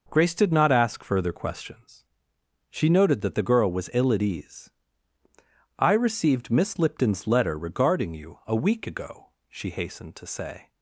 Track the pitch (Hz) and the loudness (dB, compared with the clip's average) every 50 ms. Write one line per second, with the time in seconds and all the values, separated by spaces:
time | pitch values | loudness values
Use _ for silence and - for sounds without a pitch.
0 | _ - - 156 170 175 - - 214 180 165 156 151 151 131 120 120 113 - - | _ 0 2 2 2 2 2 0 0 2 4 4 4 4 4 4 2 2 -2 -12
1 | - - 98 95 85 87 - - - 85 - - - - - - _ _ - - | -4 -2 0 0 0 -2 -4 -4 -8 -8 -8 -8 -14 -16 -18 -20 _ _ -20 -20
2 | _ _ _ _ _ _ _ _ _ _ _ _ _ _ - - - 156 170 185 | _ _ _ _ _ _ _ _ _ _ _ _ _ _ -4 0 2 4 6 4
3 | 202 180 143 104 95 95 - 110 98 - 123 123 110 95 87 92 90 - - 123 | 4 4 2 0 0 -2 -2 -2 0 2 4 4 4 2 0 -2 -6 -2 -2 0
4 | 127 131 117 95 104 104 90 73 - _ - - - _ _ _ _ _ _ _ | 2 2 2 2 0 0 -2 -4 -8 _ -20 -20 -20 _ _ _ _ _ _ _
5 | _ _ _ _ _ _ _ _ _ _ _ _ _ _ _ - 131 156 202 226 | _ _ _ _ _ _ _ _ _ _ _ _ _ _ _ 0 2 2 2 2
6 | 247 226 - - - 156 135 123 - - 117 123 123 - - - 165 151 - - | 0 -2 -2 0 2 2 2 2 0 0 2 2 2 0 0 0 0 0 2 0
7 | 127 110 98 - - 107 117 127 113 95 78 76 82 85 82 - 127 151 185 170 | 0 0 0 -2 0 0 2 2 2 0 -4 -4 -6 -8 -2 0 2 2 2 0
8 | 110 85 80 78 73 82 - _ _ - 110 113 135 196 226 220 - - 80 - | -2 -6 -6 -10 -12 -16 -18 _ _ -2 -2 0 2 0 0 -2 -6 -10 -10 -10
9 | - - - - - _ _ _ _ _ - - - 95 - - 87 - - - | -12 -12 -14 -20 -20 _ _ _ _ _ -14 -8 -8 -8 -6 -6 -8 -8 -8 -14
10 | 87 82 - - - - - - 90 71 - - - _ _ _ | -16 -16 -16 -16 -16 -12 -10 -10 -10 -10 -12 -14 -20 _ _ _